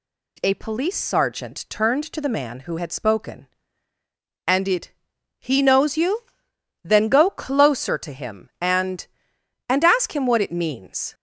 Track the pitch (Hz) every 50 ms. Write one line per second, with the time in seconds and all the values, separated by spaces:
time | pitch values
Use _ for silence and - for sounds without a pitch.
0 | _ _ _ _ _ _ _ - - 196 196 _ - 226 214 226 277 339 - -
1 | - - - 170 143 123 - - 127 113 - - - _ - - 220 226 254 285
2 | 302 - - 311 262 285 226 151 131 113 117 131 - - 165 165 175 165 - -
3 | - 214 220 214 - - - - 139 _ _ _ _ _ _ _ _ _ _ _
4 | _ _ _ _ _ _ _ _ _ - 185 190 190 196 185 175 - - _ _
5 | _ _ _ _ _ _ _ _ _ - 262 269 269 269 262 269 294 302 - 311
6 | 294 359 403 466 _ _ _ _ _ _ _ _ _ _ _ _ _ 165 214 208
7 | 220 220 240 277 330 392 - - - - 269 277 285 302 285 - - - 165 151
8 | - 156 131 131 139 113 101 95 - - _ _ 175 180 185 185 185 190 185 175
9 | - _ _ _ _ _ _ _ _ _ _ _ _ - 254 277 311 339 427 508
10 | - - - 294 262 247 240 220 202 - 170 175 170 160 135 110 95 - - -
11 | - - - _